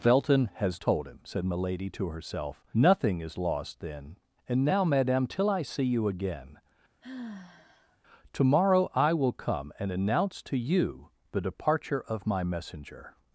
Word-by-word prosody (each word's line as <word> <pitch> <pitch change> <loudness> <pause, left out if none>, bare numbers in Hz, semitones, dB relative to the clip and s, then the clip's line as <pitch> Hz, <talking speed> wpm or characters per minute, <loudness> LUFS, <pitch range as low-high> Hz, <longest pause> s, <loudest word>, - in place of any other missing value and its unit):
"Felton 130 0 +5
has 95 -4 -2
told - - +1
him," - - -18
said - - -4
Milady 90 +1 -3
to 95 - -4
herself. 75 -2 -8
"Nothing 115 - +5
is 80 0 -9
lost, 90 -1 -3
then." 75 +1 -10 0.3
"And 130 +2 +2
now, 190 +6 +3
madame, 130 -5 +3
till 195 - -1
I 195 -3 +1
see 140 -1 -3
you 120 -4 +1
again! 90 -8 -5 1.7
Tomorrow 185 +8 +5
I 155 - +4
will 135 -6 +2
come 75 +2 -5
and 100 -1 -2
announce 105 - 0
to 135 - -4
you 160 +10 -1 0.2
the - - 0
departure 150 -3 -1
of 110 -3 -6
my 95 -4 -1
messenger." 85 -4 -8
110 Hz, 150 wpm, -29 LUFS, 90-140 Hz, 1.7 s, Felton